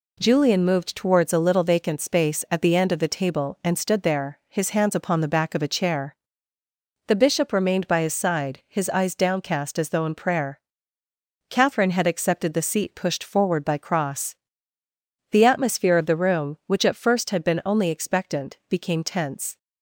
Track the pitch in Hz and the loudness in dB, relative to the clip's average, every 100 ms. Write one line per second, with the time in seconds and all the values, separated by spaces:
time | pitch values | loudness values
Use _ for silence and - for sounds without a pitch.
0 | _ _ 220 262 277 185 180 185 175 - | _ _ 2 4 4 4 2 0 -2 -8
1 | 190 185 170 165 170 185 170 175 - 151 | 2 2 4 2 2 2 2 0 0 -6
2 | - 175 156 151 - 170 175 175 185 165 | -2 0 0 -2 -4 0 2 2 2 0
3 | 160 - 185 156 139 - 175 175 - 220 | -2 -2 -2 -2 -4 -4 -2 -2 0 0
4 | 170 147 139 - _ - 190 214 208 175 | 0 0 -4 -10 _ -6 -2 0 0 -2
5 | - 165 156 156 160 160 147 - 180 151 | -2 -2 0 0 -2 -4 -4 -2 -2 -2
6 | 139 _ _ _ _ _ _ _ _ _ | -6 _ _ _ _ _ _ _ _ _
7 | - 202 277 - 285 196 185 185 180 170 | -2 2 4 2 0 0 0 0 0 0
8 | 160 - 185 165 139 135 _ 208 185 185 | 0 -2 -2 -2 -4 -10 _ -6 -2 -2
9 | 185 - 185 190 - 156 147 - 160 165 | -2 0 -2 -2 -4 -6 -4 -6 -2 -2
10 | 160 160 - 170 139 139 _ _ _ _ | -2 -4 -2 -2 -4 -10 _ _ _ _
11 | _ _ _ _ _ - 269 - 190 180 | _ _ _ _ _ 0 2 2 0 2
12 | 175 165 - 175 170 160 - 214 185 - | 0 0 -2 -2 -2 -2 -2 -2 -4 -4
13 | 180 - - 202 196 160 147 147 - 165 | -4 -4 -2 0 2 0 -2 -4 -2 -2
14 | 143 139 - - _ _ _ _ _ _ | -2 -6 -10 -12 _ _ _ _ _ _
15 | _ _ _ 208 226 262 254 - 185 170 | _ _ _ 4 6 4 -2 0 2 2
16 | 160 165 185 170 143 151 - - 208 - | 2 0 2 0 -2 -8 -4 0 0 2
17 | 233 240 - 185 170 165 - 214 180 160 | 0 0 0 -2 0 0 0 0 0 -4
18 | - 185 - 147 139 - _ 180 - 165 | -2 -4 -2 -6 -6 -14 _ -4 -2 -4
19 | 160 190 147 135 - - _ _ | -2 -4 -6 -6 -12 -12 _ _